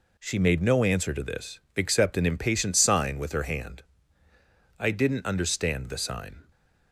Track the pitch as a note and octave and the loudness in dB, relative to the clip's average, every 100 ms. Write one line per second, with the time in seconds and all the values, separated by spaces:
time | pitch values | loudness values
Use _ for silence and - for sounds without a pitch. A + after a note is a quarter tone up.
0 | _ _ - G#2 F2+ F2 G#2 C3 G#2+ F#2 | _ _ -4 2 4 4 4 4 4 2
1 | D#2+ C#2 C2+ - - - _ - F#2 - | -2 -4 -6 -8 -10 -18 _ -4 0 2
2 | G2 - F2 E2 A#2+ A2 G#2 F2 - F#2 | 2 2 0 0 -2 -2 0 2 4 4
3 | C#2 C#2 C#2+ D#2+ C2+ D2+ A1 - _ _ | 2 -4 -4 -4 -2 -6 -6 -14 _ _
4 | _ _ _ _ _ _ _ _ A2 G#2 | _ _ _ _ _ _ _ _ -4 2
5 | C3+ C3+ - F#2+ F2 - E2+ C2+ B1+ C2 | 2 2 -2 0 0 0 -2 -2 -6 -6
6 | - B1 G1+ - - _ _ _ _ | -6 -6 -10 -16 -20 _ _ _ _